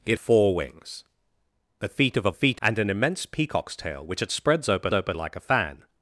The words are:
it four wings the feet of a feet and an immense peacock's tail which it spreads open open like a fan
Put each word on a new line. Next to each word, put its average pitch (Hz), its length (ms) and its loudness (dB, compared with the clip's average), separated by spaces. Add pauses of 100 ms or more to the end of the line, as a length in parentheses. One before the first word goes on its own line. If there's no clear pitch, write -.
it 110 140 0
four 107 400 4
wings - 520 -8 (720)
the 104 80 -6
feet 131 300 0
of 101 80 0
a 95 60 4
feet 131 300 0
and 107 180 2
an 104 100 2
immense 127 360 0
peacock's - 500 -4
tail 73 300 -8
which 90 160 -6
it 110 100 -4
spreads 151 380 0
open 95 260 0
open 95 260 0
like 80 200 -6
a 90 40 -8
fan 80 440 -2 (180)